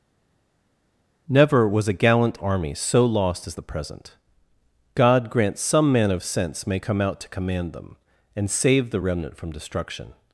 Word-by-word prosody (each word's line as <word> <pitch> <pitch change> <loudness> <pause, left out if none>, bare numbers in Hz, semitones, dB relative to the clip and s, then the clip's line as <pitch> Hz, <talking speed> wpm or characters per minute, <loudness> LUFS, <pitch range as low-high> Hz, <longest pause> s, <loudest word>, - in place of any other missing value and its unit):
Never 140 -4 +6
was 105 +1 -1
a 100 - -2
gallant 115 -1 +3
army 95 -7 -3
so 120 - +2
lost 95 -6 -1
as - - -11
the - - -12
present. - - -12 0.8
God 120 -2 +4
grant 110 -5 0
some 150 +8 +3
man 110 -6 +3
of 90 -1 -3
sense 85 - -4
may 95 -1 -2
come 100 +2 -3
out 100 -1 -2
to - - -12
command 90 -4 -6
them, 65 - -17 0.4
and 100 -1 -4
save 130 +3 +2
the 105 - -3
remnant 90 -5 -5
from 80 - -11
destruction. 75 - -10
100 Hz, 165 wpm, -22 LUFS, 90-120 Hz, 0.8 s, Never